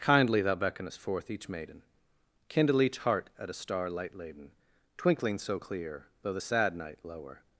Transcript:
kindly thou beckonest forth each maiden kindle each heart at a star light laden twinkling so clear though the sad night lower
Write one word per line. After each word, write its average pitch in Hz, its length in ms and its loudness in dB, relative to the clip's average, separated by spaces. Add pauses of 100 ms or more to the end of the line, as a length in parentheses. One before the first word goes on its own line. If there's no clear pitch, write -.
kindly 123 400 6
thou 95 140 2
beckonest 92 420 -4
forth - 320 -4
each 107 180 -10
maiden 78 360 -10 (680)
kindle 143 320 4
each 131 160 2
heart 107 400 0
at 90 140 -10
a - 20 -8
star 92 340 -4
light 87 280 -6
laden 73 340 -14 (480)
twinkling 127 400 2
so 95 220 -4
clear 82 500 -8 (160)
though 101 100 -4
the 92 80 -4
sad 101 380 0
night 80 260 -10
lower 78 400 -14 (180)